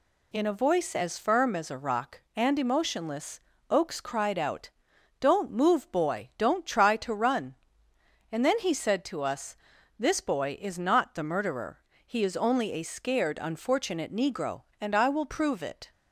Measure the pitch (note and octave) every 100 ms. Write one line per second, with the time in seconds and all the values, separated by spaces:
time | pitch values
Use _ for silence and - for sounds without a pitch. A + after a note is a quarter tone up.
0 | _ _ _ G#3+ G#3 G3+ C4+ F4+ E4+ -
1 | E3+ - - A3+ C4 F3+ D#3 C3 C#3 B2
2 | D#3+ - _ - B3 C#4+ B3 C4+ - G3
3 | D#3+ C#3+ - - _ _ _ C4+ E4+ -
4 | - A3+ G#3 F#3 C#3+ G2 - _ _ _
5 | _ _ C4+ F#4+ E4 G#3 D#4 E4 - F3+
6 | D3+ A2 A#2+ - G#3+ F#4 - A#3 G3+ A3
7 | - G#3 A#3 C4 C3 - _ _ _ _
8 | _ _ _ A3+ C#4 A4+ F#4 C#4 - F#3+
9 | - D#3+ C#3 C#3 - - _ _ _ -
10 | B3 F#4+ - D3 C#3 - G3 F3 F3+ A#3+
11 | - - D#3 F3+ G3+ B2+ F#2+ - _ _
12 | _ A#3 F#3+ F3 A3+ B3+ G#3+ D#3+ D#3+ -
13 | - B3+ D#3+ D3 D#3 D#3+ - C4 - E3
14 | D#3 G3+ C#4 A3 C3+ F#2+ _ _ G#3 G#3
15 | B3+ D4 D4 - D4+ G#3+ D3 - - _
16 | _